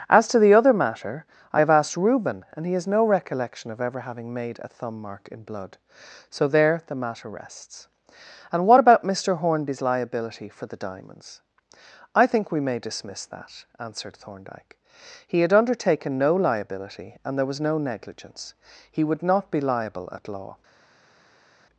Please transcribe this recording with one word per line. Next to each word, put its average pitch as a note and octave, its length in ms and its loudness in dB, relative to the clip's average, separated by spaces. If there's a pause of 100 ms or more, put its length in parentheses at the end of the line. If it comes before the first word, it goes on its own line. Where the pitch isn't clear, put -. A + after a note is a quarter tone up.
As A3+ 200 8
to A#3+ 100 4
the G#3 140 8
other A#3+ 200 8
matter, C3 520 -4 (280)
I D#3 80 4
have D3+ 100 4
asked D3+ 280 4
Reuben, F3 560 0
and D#3 120 -10
he F3+ 80 -2
has F3+ 140 -4
no G#3+ 180 0
recollection C#3+ 680 -4
of A2 100 -10
ever B2 200 -4
having A#2+ 320 -12
made A#2+ 260 -8
a - 80 -14
thumb A2+ 340 -10
mark G2+ 300 -14
in A2+ 120 -16
blood. G2+ 340 -12 (520)
So - 180 -2
there D#3 400 4
the C#3+ 80 -8
matter A#2 340 -8
rests." - 600 -18 (640)
"And F3 120 0
what A#3+ 140 10
about A#3+ 280 8
Mister F#3+ 320 0
Hornby's D3+ 440 -2
liability A#2+ 680 -4
for - 180 -14
the G#2+ 100 -12
diamonds?" G2 640 -14 (760)
"I A#3+ 120 6
think A3 240 -2
we D#3 100 -2
may C3 160 -2
dismiss G#2 480 -10
that," - 400 -18 (140)
answered A2 360 -12
Thorndyke. - 640 -18 (460)
"He E3+ 160 0
had E3+ 120 4
undertaken G3+ 680 2
no D3 160 2
liability G2+ 880 -4
and C3+ 140 -4
there C3+ 100 -2
was C#3 120 -8
no D#3 180 -2
negligence. - 760 -10 (380)
He D#3 120 -2
would D#3 200 -4
not F#3+ 260 0
be D#3 120 -2
liable A2+ 520 -4
at - 160 -16
law." G2 280 -12 (1200)